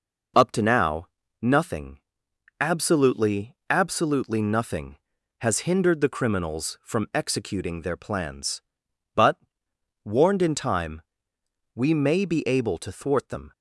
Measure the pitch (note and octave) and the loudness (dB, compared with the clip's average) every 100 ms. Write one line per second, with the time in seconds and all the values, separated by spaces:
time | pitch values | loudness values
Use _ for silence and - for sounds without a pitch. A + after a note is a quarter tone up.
0 | _ _ _ A#2+ B2+ - G#2+ A#2+ E2 D#2 | _ _ _ 4 4 2 2 4 2 -2
1 | - _ _ _ A#2 C#3+ E3 D#2 C#2 C#2 | -10 _ _ _ 2 2 2 -8 -10 -18
2 | _ _ _ _ _ _ D3 E3+ - D#3+ | _ _ _ _ _ _ -2 -2 2 4
3 | C3+ A#2+ G#2+ G2+ A2 _ _ D3+ F#3 - | 4 4 0 0 -6 _ _ 0 0 -2
4 | D#3+ C#3 A2+ A2 G#2 A2 A#2+ E2 C2+ C#2 | -2 -2 -2 -2 0 0 -2 -8 -8 -18
5 | _ _ _ _ A#2 G#2+ - F#3+ F3+ D#3 | _ _ _ _ -2 -2 0 2 2 2
6 | C#3+ - B2+ G2 E2 D#2 - - - A2+ | 0 0 -2 0 -4 -6 -8 -12 -6 -4
7 | G#2 C#3+ - - - G2 F2 E2+ F2 E2+ | -2 -4 -4 -6 -6 -6 -6 -6 -6 -8
8 | - G2+ D#2 C#2 - - _ _ _ _ | -6 -6 -6 -8 -10 -10 _ _ _ _
9 | _ - A#2 - _ _ _ _ _ _ | _ 4 4 4 _ _ _ _ _ _
10 | G#2+ A2 F3 G3+ F3 D3 C3 F#2 D#2+ D#2+ | -4 2 2 4 0 0 -2 -2 -2 -10
11 | _ _ _ _ _ _ _ A2 C#3 D#3+ | _ _ _ _ _ _ _ -2 0 2
12 | C#3 F3 F#3+ D#3+ - C3 A2 E2 - - | 2 0 0 -2 0 0 0 -4 -8 -8
13 | C#3 C3+ - A#2+ - _ | 0 0 -2 -14 -14 _